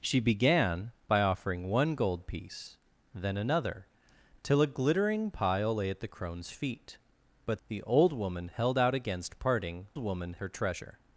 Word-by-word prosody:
She 130 - +3
began 115 - +3 0.2
by 105 -1 +5
offering 95 -1 0
one 135 +9 +3
gold 90 - -1
piece, - - -10 0.4
then 100 +1 -4
another, 120 - -1 0.6
till 140 +1 +4
a 150 - +6
glittering 200 +11 +1
pile 105 - +1
lay 100 -2 -1
at 95 - -8
the - - -7
crone's 85 0 -9
feet, 135 -5 -7 0.5
but - - -2
the 105 -2 -7
old 150 +11 +6
woman 90 -9 -5
held 125 +5 +1
out 125 +1 +5
against 95 -9 -5
parting 95 -8 -1
woman 90 -9 -5
her 95 - -6
treasure. - - -5
105 Hz, 155 wpm, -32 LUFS, 95-135 Hz, 0.6 s, a